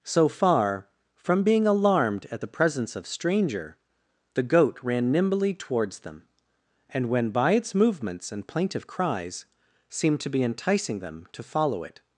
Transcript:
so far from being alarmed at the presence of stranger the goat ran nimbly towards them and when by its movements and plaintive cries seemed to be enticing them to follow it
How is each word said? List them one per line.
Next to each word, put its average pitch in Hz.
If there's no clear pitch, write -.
so 165
far 113
from 185
being 220
alarmed 190
at 117
the 117
presence 143
of 95
stranger 139
the 131
goat 131
ran 123
nimbly 190
towards 113
them 78
and 131
when 117
by 123
its 220
movements 160
and 104
plaintive 175
cries 101
seemed 151
to 147
be 135
enticing 123
them 80
to -
follow 127
it -